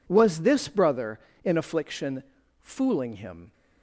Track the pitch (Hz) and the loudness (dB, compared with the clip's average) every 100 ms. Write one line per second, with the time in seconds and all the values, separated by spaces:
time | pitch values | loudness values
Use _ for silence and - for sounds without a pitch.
0 | _ 185 226 160 180 285 - 196 170 127 | _ 4 4 4 2 2 0 2 2 2
1 | 110 110 _ _ 196 165 - 165 147 - | -6 -10 _ _ -2 -2 -2 -4 -4 -8
2 | 143 131 - _ _ _ - - 262 175 | -8 -8 -14 _ _ _ -18 -4 0 0
3 | 123 101 98 85 85 _ _ _ | -4 -8 -14 -14 -20 _ _ _